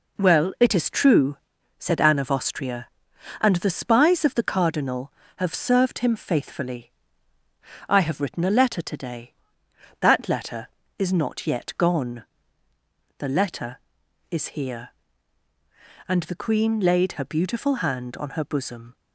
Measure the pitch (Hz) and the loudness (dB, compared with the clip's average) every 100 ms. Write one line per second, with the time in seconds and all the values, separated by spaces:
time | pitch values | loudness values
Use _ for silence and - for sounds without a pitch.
0 | _ - 190 160 180 - 240 175 - - | _ 0 4 6 4 2 2 2 -2 2
1 | 277 202 139 147 _ _ _ _ - 139 | 6 6 4 -4 _ _ _ _ -4 2
2 | 151 147 135 139 - - 131 120 117 _ | 4 2 0 -2 -4 -6 -8 -8 -12 _
3 | _ _ - - 214 175 196 - - 233 | _ _ -18 0 2 2 0 -4 2 4
4 | 311 359 285 - - 190 170 151 135 127 | 6 4 2 0 -2 0 0 0 -4 -6
5 | 139 _ _ - 180 - - 247 254 - | -8 _ _ -6 -6 -4 0 2 2 0
6 | 247 226 - 160 - - 127 123 - _ | -2 -2 -2 -2 -2 -10 -8 -8 -12 _
7 | _ _ _ _ _ _ - - - 202 | _ _ _ _ _ _ -20 -20 2 2
8 | 160 151 143 - 180 214 254 - - 151 | 2 -2 -4 0 0 2 2 0 -8 -8
9 | 127 120 117 _ _ _ _ _ - _ | -8 -10 -14 _ _ _ _ _ -20 _
10 | 190 262 - 127 - 117 - _ _ _ | 2 2 0 -4 -4 -10 -12 _ _ _
11 | 185 185 139 - - 131 - - 170 175 | 0 0 0 -4 -4 -4 -6 -2 0 0
12 | 123 120 - _ _ _ _ _ _ _ | -4 -8 -16 _ _ _ _ _ _ _
13 | _ _ 139 143 196 - 120 127 _ _ | _ _ -4 -2 -2 -4 -10 -12 _ _
14 | _ _ _ 165 - 151 131 117 117 _ | _ _ _ -8 -6 -6 -6 -8 -12 _
15 | _ _ _ _ _ _ _ _ - - | _ _ _ _ _ _ _ _ -20 -20
16 | - 185 - 175 - 220 220 220 185 180 | -4 -4 -2 -8 -2 0 0 2 2 2
17 | 180 - 139 156 185 233 285 254 160 127 | 0 -4 -4 -2 -2 -2 -2 -2 -2 -4
18 | 123 - 139 - 147 143 - 120 117 _ | -8 -8 -8 -6 -4 -4 -6 -14 -16 _
19 | _ | _